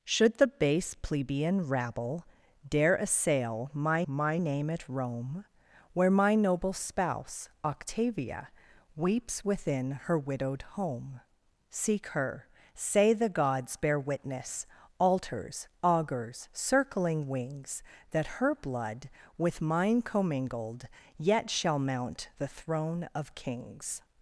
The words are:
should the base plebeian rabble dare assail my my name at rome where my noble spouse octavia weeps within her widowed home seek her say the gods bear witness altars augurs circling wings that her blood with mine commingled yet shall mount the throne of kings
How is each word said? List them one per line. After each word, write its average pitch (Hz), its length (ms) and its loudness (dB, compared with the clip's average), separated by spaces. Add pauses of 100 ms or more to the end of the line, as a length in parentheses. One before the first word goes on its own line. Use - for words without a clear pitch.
should - 360 4
the 277 80 8
base 160 480 0
plebeian 147 720 -2
rabble 123 580 -4 (420)
dare 151 280 4
assail 127 760 0
my 156 320 0
my 151 320 0
name 160 340 0
at 165 180 -6
rome 127 560 -6 (480)
where 180 180 6
my 202 240 6
noble 190 380 2
spouse - 760 -4 (140)
octavia 196 880 -4 (480)
weeps 185 480 0
within 139 480 0 (120)
her 170 140 2
widowed 135 440 -2 (100)
home 135 480 -6 (500)
seek - 380 -2
her 131 400 -4 (260)
say 208 380 4
the 220 160 2
gods 135 480 0
bear 147 220 2
witness 135 680 -6 (320)
altars 180 680 0 (160)
augurs 147 680 0
circling 175 760 0
wings 135 520 -6 (300)
that - 280 -2
her 285 180 2
blood 120 520 -6 (300)
with 170 220 0
mine 185 420 4
commingled 131 840 -2 (280)
yet 208 320 2
shall 151 300 0
mount 131 600 -2
the 139 100 -4
throne 160 640 -4
of 147 200 -8
kings - 680 -8 (180)